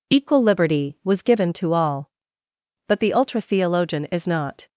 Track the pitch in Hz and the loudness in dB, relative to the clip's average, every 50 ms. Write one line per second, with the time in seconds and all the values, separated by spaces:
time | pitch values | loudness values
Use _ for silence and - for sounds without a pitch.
0 | _ _ 262 277 _ - 302 277 233 214 202 175 170 160 156 147 143 143 147 _ | _ _ 0 0 _ 2 2 4 4 4 4 4 2 2 2 0 -2 -4 -8 _
1 | _ 185 196 190 - - 240 214 190 175 165 - 180 160 165 165 165 151 143 139 | _ -2 -2 0 2 2 2 2 2 -2 -2 -2 -2 -2 0 0 0 0 -2 -6
2 | 139 _ _ _ _ _ _ _ _ _ _ _ _ _ _ _ _ - 208 - | -10 _ _ _ _ _ _ _ _ _ _ _ _ _ _ _ _ -4 -2 0
3 | 226 208 - 226 269 - - 226 - - 202 190 185 175 175 175 180 165 - 147 | 0 0 2 0 0 0 -2 -6 -4 -2 -2 0 0 0 0 0 -2 -2 -4 -6
4 | 151 - - 175 - 180 170 160 147 139 - - - _ _ | -4 -4 -6 -4 -2 -2 -2 -2 -4 -6 -10 -12 -18 _ _